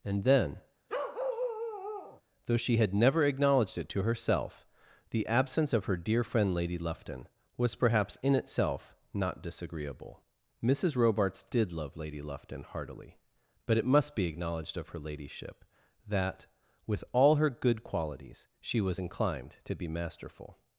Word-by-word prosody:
And 100 -1 -2
then, 135 +1 +4 1.8
though 120 - +3
she 120 0 +2
had 110 -4 +3
never 130 +9 +6
acknowledged 140 -5 +3
it - - -5
to 100 - -1
herself, 115 +1 0 0.5
the 110 -2 0
absence 130 +5 +2
of 110 -5 +2
her 95 - 0
dear 110 +8 +1
friend 105 -5 +2
Lady 85 0 -1
Lufton 80 -6 -7 0.3
was 120 -3 +1
perhaps 115 -4 +2
in 140 0 +5
itself 130 - -1 0.2
not 95 -2 -2
disagreeable. 80 -5 -8 0.4
Missus 140 +6 +2
Robarts 110 -6 +3
did 110 -8 0
love 75 -3 -6
Lady 75 -2 -7
Lufton 70 -1 -9
heartily; - - -10 0.5
but 115 - +3
it 115 - +2
must 145 +3 +5
be 95 -5 +1
acknowledged 85 0 -4
of 85 - -6
her 85 - -8
ladyship, 75 -1 -10 0.4
that, 95 -2 -2 0.4
with 105 -2 -2
all 140 +5 +8
her 155 0 +4
good 120 -3 0
qualities, 75 -4 -6
she 115 - -1
was 95 -3 0
inclined 90 -2 -3
to - - -5
be 85 - -6
masterful. 85 +1 -8
105 Hz, 145 wpm, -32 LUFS, 85-120 Hz, 1.8 s, all